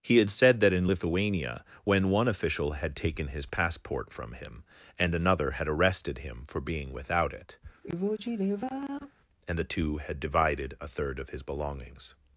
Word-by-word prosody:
He 120 - +6
had 105 -3 +7
said 125 +2 +7
that 100 -2 +7
in 90 0 +2
Lithuania 90 -7 0 0.2
when 100 -2 +4
one 105 +5 +4
official 75 -8 0
had 75 0 -5
taken 80 -2 -3
his 70 0 -6
passport 85 0 -2
from - - -10
him, - - -14 0.3
and 90 -1 +2
another 90 +2 +2
had 80 - -4
arrested 95 +5 +3
him - - -12
for - - -6
being 75 -6 -6
without - - 0
it, - - -15 1.9
and 85 - -3
the 85 - -1
two 75 -3 -2
had 75 0 -7
divided 75 -2 +1
a - - -10
third 65 -1 -5
of 65 - -10
his - - -10
belongings. 70 -3 -7
80 Hz, 165 wpm, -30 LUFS, 75-95 Hz, 1.9 s, had